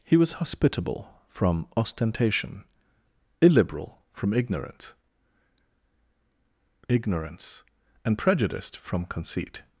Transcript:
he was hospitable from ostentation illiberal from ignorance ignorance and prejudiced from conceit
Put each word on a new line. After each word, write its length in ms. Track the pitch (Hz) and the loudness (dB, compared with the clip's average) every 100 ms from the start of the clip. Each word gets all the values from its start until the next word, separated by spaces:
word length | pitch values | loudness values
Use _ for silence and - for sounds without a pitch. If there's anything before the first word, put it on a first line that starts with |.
he 140 | _ 165 | _ 4
was 160 | 165 | 4
hospitable 800 | - 165 - 143 - 87 - - _ _ | 0 -6 2 2 2 -6 -8 -12 _ _
from 400 | - 92 82 - | 0 2 2 -2
ostentation 880 | - 113 - 113 - 113 - - 95 - _ _ _ _ _ _ _ | -2 -4 -2 -4 0 0 0 -6 -14 -20 _ _ _ _ _ _ _
illiberal 640 | 170 143 90 76 - - _ | 6 6 2 -2 -12 -16 _
from 220 | - 101 | -4 0
ignorance 600 | 113 123 82 - - - _ _ _ _ _ _ _ _ _ _ _ _ _ _ _ _ _ _ _ - | 0 -2 -6 -6 -12 -18 _ _ _ _ _ _ _ _ _ _ _ _ _ _ _ _ _ _ _ -2
ignorance 760 | 120 110 85 78 80 - - _ _ _ _ | 0 0 -4 -4 -12 -16 -16 _ _ _ _
and 140 | 113 107 | -4 0
prejudiced 580 | - 180 101 - - | 2 2 0 -2 -10
from 300 | - - 90 | -14 -6 -6
conceit 580 | 87 - 80 95 - - - _ | -4 -8 -6 -6 -8 -14 -20 _